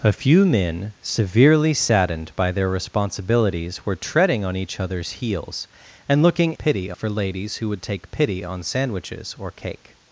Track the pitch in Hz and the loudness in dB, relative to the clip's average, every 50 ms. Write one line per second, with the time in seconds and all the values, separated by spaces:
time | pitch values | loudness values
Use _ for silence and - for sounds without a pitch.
0 | - 110 101 - - 127 156 190 202 185 135 101 90 85 78 87 98 107 - _ | 2 2 0 2 4 6 6 6 6 6 4 2 2 0 -2 -4 -6 -8 -10 _
1 | - - - - 107 92 87 113 131 151 156 156 151 160 151 - - - 113 98 | -10 -6 -2 -2 -2 2 6 6 8 8 8 6 2 0 0 0 2 4 4 4
2 | 92 85 85 80 80 - - - 92 90 90 98 95 95 95 92 - - - 107 | 4 2 0 -6 -6 -8 -4 -2 -2 0 0 0 0 0 0 -2 -4 -2 -2 -2
3 | 101 101 - - 95 95 117 120 113 101 85 85 85 87 90 - - 107 95 - | -2 -2 -6 -8 -2 0 2 2 2 2 0 -2 -6 -6 -8 -8 -4 -4 -4 -4
4 | - - - 156 185 185 139 107 101 92 92 92 95 - - - 95 87 92 90 | -6 -2 0 2 2 2 0 -2 -2 -2 -2 -4 -4 -6 -6 -6 -4 -4 -4 -6
5 | 85 - - - 127 117 98 82 - - - - - _ _ - - - - - | -6 -8 -10 -6 -4 -4 -4 -4 -4 -8 -10 -12 -12 _ _ -20 -20 -20 -20 -16
6 | _ - 143 147 156 175 165 - 170 160 156 - - 156 135 101 92 95 90 - | _ 0 2 4 4 4 4 2 0 0 -2 -2 -2 0 0 0 -4 -6 -8 -6
7 | - 110 104 107 101 95 87 92 98 104 - - 113 107 104 95 - - 104 92 | -4 -4 -2 -2 -2 -2 -2 -6 -6 -8 -6 -6 -4 -4 -4 -4 -4 -6 -6 -6
8 | - _ - - 151 117 95 92 98 87 92 90 87 - - 127 135 127 107 92 | -6 _ -2 -2 0 0 0 -4 -4 -6 -8 -8 -8 -4 -4 -2 -2 -2 -4 -6
9 | - - - - - - - - 101 90 - - - 92 - - _ - - _ | -6 -8 -12 -12 -12 -14 -12 -10 -10 -12 -10 -10 -10 -10 -10 -10 _ -20 -20 _
10 | _ _ | _ _